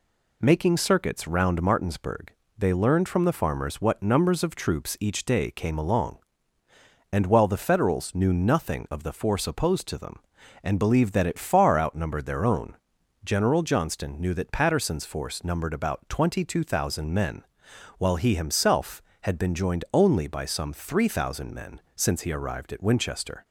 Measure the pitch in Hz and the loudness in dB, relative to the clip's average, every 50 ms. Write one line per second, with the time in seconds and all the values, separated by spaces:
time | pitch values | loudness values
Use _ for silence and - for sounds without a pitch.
0 | _ _ _ _ _ _ _ _ - 127 170 170 - 185 170 165 - - 196 180 | _ _ _ _ _ _ _ _ 4 4 4 6 4 2 2 2 4 2 2 2
1 | - 71 - - - 78 82 87 92 92 87 85 87 95 110 - - 87 80 - | 2 -2 -6 -4 -6 -2 0 2 2 2 2 2 2 2 2 2 0 -4 -6 -6
2 | - - - - - - _ _ _ _ _ - 104 95 90 90 101 123 151 170 | -6 -8 -8 -8 -12 -18 _ _ _ _ _ -2 0 2 2 4 4 4 4 2
3 | 185 - - 180 175 175 160 - - 80 71 69 67 73 - - 98 110 - _ | 2 0 0 2 2 2 0 0 -2 -2 0 -2 -4 -6 -6 0 0 0 0 _
4 | 98 104 117 143 175 180 180 156 - 165 - - - - 85 71 - - - - | 0 2 4 4 4 4 2 0 -2 -4 -4 -4 -2 0 0 0 -2 -8 -6 -4
5 | 107 104 92 - - - 127 101 71 60 _ - - 82 78 78 78 82 110 117 | -4 -4 -4 -4 -2 0 0 0 0 -2 _ -6 -4 -4 -2 -2 0 0 0 0
6 | 76 - - - _ _ _ _ _ _ _ _ _ _ _ _ _ _ _ _ | 0 -2 -6 -14 _ _ _ _ _ _ _ _ _ _ _ _ _ _ _ _
7 | _ _ - 101 98 90 107 113 107 92 101 - - - 175 185 147 95 76 64 | _ _ 0 0 4 6 6 6 6 4 2 -2 2 2 2 4 4 2 0 0
8 | - - - 90 95 95 90 87 90 107 147 165 - - 80 62 57 - 76 73 | -4 -6 -2 2 2 4 4 4 4 2 2 0 0 -4 -6 -6 -6 -8 -8 -6
9 | 78 78 - - - 110 101 95 - 85 76 - 156 170 190 - - - - - | -6 -8 -8 -4 -2 -2 0 0 -2 -6 -4 -2 0 0 0 0 -2 -8 -10 -10
10 | - - - - _ _ _ _ - - - - - 87 101 90 101 107 120 127 | -10 -14 -16 -18 _ _ _ _ -20 -20 -20 -8 -2 -2 0 2 4 4 6 4
11 | 123 98 95 101 87 87 - - - - - 185 202 156 87 76 80 73 - 78 | 4 4 2 2 2 2 -2 -4 -4 2 4 4 6 6 4 4 2 0 -2 -4
12 | 82 80 73 76 69 69 69 71 92 120 107 69 55 - - _ _ _ _ _ | -4 -4 -4 -6 -4 -4 -4 0 0 0 0 0 -4 -10 -16 _ _ _ _ _
13 | _ _ _ _ - - 107 98 104 117 151 175 165 - 147 104 82 78 - - | _ _ _ _ -6 -2 0 0 2 2 2 0 0 0 0 0 0 -2 -6 -8
14 | 78 69 71 73 87 92 90 87 82 _ - - 143 165 160 139 - - 85 73 | -8 -10 -6 -4 -2 -2 -2 -2 -4 _ -2 0 0 2 2 0 -2 -2 -4 -6
15 | - - - 78 67 62 - - - 87 87 85 82 80 78 73 85 78 67 - | -6 -8 -6 -6 -6 -6 -8 -6 -4 -4 -2 -2 -2 -4 -4 -4 -4 -4 -4 -6
16 | _ _ - - 151 175 - 196 175 - - 170 156 - - 80 71 71 - - | _ _ -2 0 0 0 0 -4 -6 -4 -4 -4 -2 -2 -2 -2 -2 -4 -4 -6
17 | 78 78 85 104 101 71 55 - - _ _ _ _ - - - - - - _ | -4 -2 0 0 0 -2 -4 -10 -18 _ _ _ _ -20 -20 -20 -20 -20 -6 _
18 | 92 92 90 82 82 123 98 80 82 76 - - - 214 170 76 - - - - | 0 0 2 2 2 2 2 2 -2 -2 -2 0 2 2 2 2 0 -6 -14 -18
19 | _ _ _ _ - 104 90 80 98 92 85 80 98 92 87 85 82 _ - 156 | _ _ _ _ -4 -4 -2 0 0 -2 0 0 0 0 0 -2 -4 _ 2 4
20 | 196 196 147 92 73 71 - 69 67 - - - 76 73 73 - - - - 196 | 4 4 4 2 0 -2 -6 -8 -6 -6 -6 -6 -6 -6 -8 -10 -10 -2 0 0
21 | 233 214 - 175 139 131 135 - 135 117 120 123 117 - - - _ _ _ - | 0 0 0 -2 -2 -2 -4 -8 -10 -10 -10 -12 -14 -14 -16 -20 _ _ _ -2
22 | - - 90 - - 85 78 71 69 65 62 64 - - - - 90 104 120 117 | 0 0 0 0 -2 -6 -4 -4 -4 -6 -8 -8 -10 -12 -12 -4 0 2 2 2
23 | - - 65 - - - - - _ _ | 0 -4 -6 -8 -8 -10 -12 -16 _ _